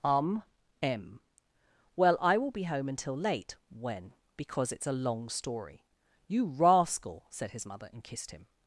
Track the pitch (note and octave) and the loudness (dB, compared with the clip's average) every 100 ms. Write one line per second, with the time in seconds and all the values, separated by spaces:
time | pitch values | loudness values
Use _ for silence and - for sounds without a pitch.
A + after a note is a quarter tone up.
0 | C#3+ C#3 D#3 G#3+ - _ _ _ C#3 A#2 | 4 2 2 -2 -6 _ _ _ -4 -4
1 | F2 A2 _ _ _ _ _ _ _ - | -8 -18 _ _ _ _ _ _ _ 4
2 | A#3 - F3 G#3 C#4 A3+ F3+ C#3+ C3+ C3+ | 4 6 4 4 2 -4 -2 -2 -2 -4
3 | - C3+ G#3 C3 - - _ A2+ A#2+ G2 | -4 -2 -2 -2 -6 -18 _ -8 -6 -6
4 | F2+ _ _ - D3 - B2 C#3 D3 C3 | -10 _ _ -12 -6 -2 -2 -2 -4 -2
5 | B2+ A2+ A#2 - - A#2 E2 - _ _ | -2 -2 -4 -6 -6 -6 -8 -16 _ _
6 | _ _ _ A3 G#3+ C3 E3+ F#3 E3+ - | _ _ _ 0 0 6 8 8 6 -2
7 | - E2 _ - A2 A2+ G2+ G2+ G#2+ A#2 | -8 -14 _ -10 -8 -8 -10 -12 -12 -16
8 | - A#2 - D#2 F#2 _ | -12 -12 -12 -16 -20 _